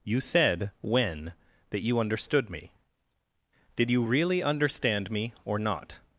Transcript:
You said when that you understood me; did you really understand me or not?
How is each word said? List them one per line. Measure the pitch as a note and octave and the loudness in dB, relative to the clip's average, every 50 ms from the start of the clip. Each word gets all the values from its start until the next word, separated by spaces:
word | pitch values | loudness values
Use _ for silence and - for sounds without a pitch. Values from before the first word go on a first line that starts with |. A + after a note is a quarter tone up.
| _ | _
You | G2+ A2 C3 | 0 -2 -2
said | - - - F3 D#3 A2 F2+ E2+ G2+ G2 - _ | -2 2 4 4 4 4 2 0 -4 -6 -6 _
when | - G#2+ A2+ B2+ A#2+ F#2 D#2 D2+ D#2 D#2+ - _ _ _ _ _ _ _ | -4 0 2 2 2 0 -4 -6 -10 -12 -12 _ _ _ _ _ _ _
that | - G#2 | -6 -4
you | F#2 A#2 B2 A#2 | 0 0 0 0
understood | A2+ G#2+ A2 G#2+ - - - C#3+ B2 G2+ | 0 0 -2 -2 -2 0 0 0 0 -2
me; | F2+ D2+ - - _ _ _ _ _ _ _ _ _ _ _ _ _ _ _ _ _ _ _ _ _ | -12 -12 -12 -16 _ _ _ _ _ _ _ _ _ _ _ _ _ _ _ _ _ _ _ _ _
did | - A#2+ A#2+ | 0 2 4
you | A#2+ B2 | 4 2
really | A#2 A2 A#2+ C#3+ E3+ F3+ F3+ F3+ | 2 2 2 2 2 2 0 0
understand | - C#3+ D3+ D3 D3 C3+ - - - A#2+ G#2+ G#2 G2 G2+ | 0 0 0 2 0 0 0 0 0 0 0 0 -2 -2
me | A2+ G#2 A2 A#2+ - - _ | -4 -4 -4 -4 -8 -10 _
or | A2 G#2 G#2 | -4 -2 0
not? | G#2+ A2 F#2+ D#2+ - - - - _ _ _ | 0 0 -2 -2 -6 -12 -18 -18 _ _ _